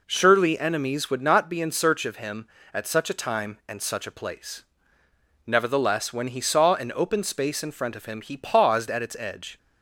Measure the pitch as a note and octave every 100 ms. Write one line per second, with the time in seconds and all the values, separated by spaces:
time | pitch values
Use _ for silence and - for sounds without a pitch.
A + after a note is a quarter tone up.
0 | _ - F#3 G3 F3 D#3+ D#3 D#3+ C3 C#3+
1 | - B2+ C#3 F#3+ E3+ E3+ D#3+ - E3 D#3
2 | B2 G#2+ A2 G#2+ A2+ _ - - - D#3+
3 | D#3+ F#3 - A2 G#2 G#2 - G2+ - G#2
4 | - - G2+ - - - _ _ _ _
5 | _ _ _ _ - A#2 A#2 C#3 A#2 G#2+
6 | - A#2+ B2+ B2 - D#3 E3 F3+ B2 B2
7 | F3 G#3 - - C#3 D3 D#3 - B2 G#2+
8 | - A2 - C#3+ - A3+ F#3+ A2+ A2 A#2
9 | A#2 - G#2 - - - _ _